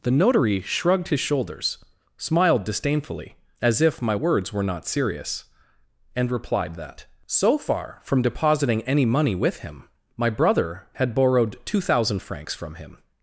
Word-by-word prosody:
The 125 - 0
notary 130 - +4
shrugged 180 - +1
his 150 -5 +1
shoulders, 140 -3 -1 0.4
smiled 165 - +3
disdainfully, 145 +9 -3 0.3
as 120 0 +3
if 160 -4 +3
my 110 -3 0
words 115 - 0
were 100 -1 -2
not 90 -4 -4
serious, - - -2 0.7
and 125 0 0
replied 105 -8 -3
that, 80 - -13 0.2
so - - +3
far - - -4
from 130 -2 +1
depositing 125 -2 +1
any 135 +3 +2
money 120 -1 +2
with - - -1
him, - - -13 0.3
my 120 0 +1
brother 90 -4 +1
had 125 -2 -2
borrowed 125 -5 +3
two 205 - 0
thousand 120 - +1
francs - - -8
from - - -11
him. - - -16
125 Hz, 155 wpm, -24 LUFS, 110-150 Hz, 0.7 s, notary